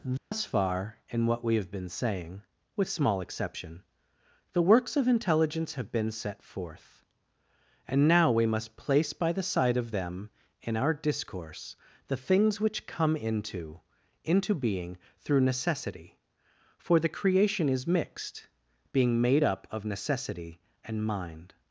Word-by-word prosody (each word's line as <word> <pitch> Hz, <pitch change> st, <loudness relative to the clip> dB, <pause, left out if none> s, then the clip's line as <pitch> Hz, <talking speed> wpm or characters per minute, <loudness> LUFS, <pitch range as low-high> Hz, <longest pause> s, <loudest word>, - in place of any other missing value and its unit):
Thus 150 Hz, +12 st, -4 dB
far 95 Hz, 0 st, -1 dB
in 115 Hz, -1 st, 0 dB
what 120 Hz, 0 st, 0 dB
we 115 Hz, -1 st, +2 dB
have 100 Hz, -4 st, -1 dB
been 95 Hz, -2 st, -7 dB
saying, 95 Hz, -3 st, -4 dB, 0.3 s
with 195 Hz, -3 st, 0 dB
small 110 Hz, -, +1 dB
exception, 85 Hz, -1 st, -7 dB, 0.7 s
the 175 Hz, -, +4 dB
works 235 Hz, -, +5 dB
of 270 Hz, -3 st, +3 dB
intelligence 160 Hz, -9 st, +2 dB
have 125 Hz, -6 st, -6 dB
been 110 Hz, -2 st, 0 dB
set 105 Hz, -2 st, -6 dB
forth; 85 Hz, -5 st, -12 dB, 0.8 s
and 140 Hz, +3 st, +4 dB
now 170 Hz, -2 st, +7 dB
we 115 Hz, 0 st, +3 dB
must 110 Hz, 0 st, -3 dB
place 145 Hz, +2 st, +2 dB
by 165 Hz, +1 st, 0 dB
the 190 Hz, +2 st, -2 dB
side 125 Hz, -8 st, +2 dB
of 115 Hz, -2 st, -3 dB
them 95 Hz, 0 st, -5 dB, 0.3 s
in 115 Hz, -1 st, -2 dB
our 145 Hz, +8 st, +2 dB
discourse 145 Hz, -, -5 dB, 0.3 s
the 135 Hz, -, -1 dB
things 200 Hz, -, +3 dB
which 215 Hz, 0 st, -1 dB
come 155 Hz, -2 st, +1 dB
into 105 Hz, -, -5 dB, 0.4 s
into 195 Hz, +4 st, +2 dB
being 95 Hz, -, -3 dB, 0.2 s
through 140 Hz, -2 st, +2 dB
necessity, 130 Hz, +4 st, -1 dB, 0.6 s
for 170 Hz, -2 st, +3 dB
the 165 Hz, -, +2 dB
creation 190 Hz, -1 st, +2 dB
is 130 Hz, -1 st, 0 dB
mixed, 175 Hz, -1 st, -2 dB, 0.5 s
being 120 Hz, -3 st, +3 dB
made 135 Hz, +5 st, +5 dB
up 95 Hz, -9 st, 0 dB
of 110 Hz, -1 st, -6 dB
necessity 100 Hz, -, -4 dB, 0.2 s
and 110 Hz, -1 st, -3 dB
mind. 90 Hz, -5 st, -6 dB
125 Hz, 145 wpm, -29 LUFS, 100-160 Hz, 0.8 s, now